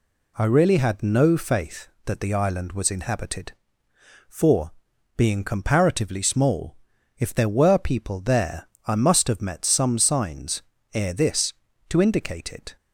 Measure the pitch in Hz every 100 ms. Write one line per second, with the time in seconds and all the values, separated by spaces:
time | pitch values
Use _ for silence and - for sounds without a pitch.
0 | _ _ _ - 110 127 180 185 123 101
1 | 104 110 156 165 - 107 80 - - _
2 | - 98 101 101 101 90 90 95 92 95
3 | 90 107 - - - _ _ _ _ _
4 | _ - _ - 160 104 78 - _ _
5 | _ - 117 101 98 104 - 147 180 -
6 | 104 92 - 131 139 85 80 - _ _
7 | _ _ 113 - 110 110 165 196 - 127
8 | - 95 98 123 82 82 - _ - 107
9 | 139 180 - 110 98 82 - - 131 117
10 | - 143 95 69 - - _ _ _ 110
11 | 98 87 147 - - _ _ _ _ 165
12 | 202 202 - 82 - - - - _